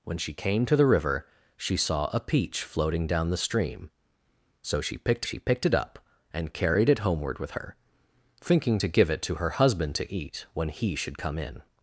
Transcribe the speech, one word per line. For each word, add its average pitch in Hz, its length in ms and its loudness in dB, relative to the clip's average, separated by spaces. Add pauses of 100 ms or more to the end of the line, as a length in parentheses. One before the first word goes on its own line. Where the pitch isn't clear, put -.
When 85 140 -4
she - 160 -6
came 104 320 0
to 151 100 2
the 143 120 6
river, 73 400 2 (300)
she - 200 -2
saw 76 320 0
a 117 100 -2
peach - 440 -2
floating 80 420 0
down 82 240 0
the 87 80 0
stream; 85 540 -4 (720)
so 76 180 -2
she - 160 -6
picked - 300 -2
she - 160 -8
picked - 280 0
it - 80 4
up - 240 -2 (340)
and 82 220 -6
carried 95 340 4
it 135 120 4
homeward 78 380 -2
with - 120 -6
her, - 260 -10 (640)
thinking 135 380 2
to 98 100 2
give 82 240 6
it 78 120 -2
to 85 120 -4
her 80 160 -2
husband 85 460 2
to - 160 -6
eat 82 400 -8
when 82 160 -2
he 90 260 -2
should 71 240 -8
come 76 200 -4
in. 64 240 -8 (200)